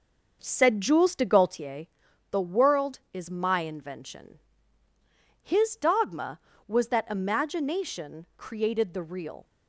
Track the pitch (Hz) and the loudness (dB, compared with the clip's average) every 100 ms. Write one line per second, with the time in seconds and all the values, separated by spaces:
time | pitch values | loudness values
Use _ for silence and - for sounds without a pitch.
0 | _ _ _ _ - - 254 214 190 311 | _ _ _ _ -10 2 2 4 2 4
1 | 359 - 220 202 180 - 143 139 165 _ | 4 2 4 6 6 0 -10 -10 -12 _
2 | _ _ _ 202 175 190 269 285 277 262 | _ _ _ -2 0 4 6 4 0 -8
3 | _ 185 170 180 180 185 160 156 143 127 | _ -12 -8 -4 0 0 -2 -8 -12 -14
4 | - - - - _ _ _ _ _ _ | -14 -18 -20 -20 _ _ _ _ _ _
5 | _ _ _ _ - 392 440 - 302 415 | _ _ _ _ -2 0 0 0 0 2
6 | 277 160 127 143 _ _ - 226 240 226 | 0 -4 -8 -10 _ _ -2 0 2 -2
7 | - 202 190 220 294 339 277 359 370 - | -2 -4 0 -2 -2 -2 -2 -4 -4 -8
8 | 147 151 170 _ - 220 220 226 202 180 | -10 -14 -18 _ -14 -2 -2 0 -2 -4
9 | 160 185 156 82 _ _ | -8 -8 -8 -12 _ _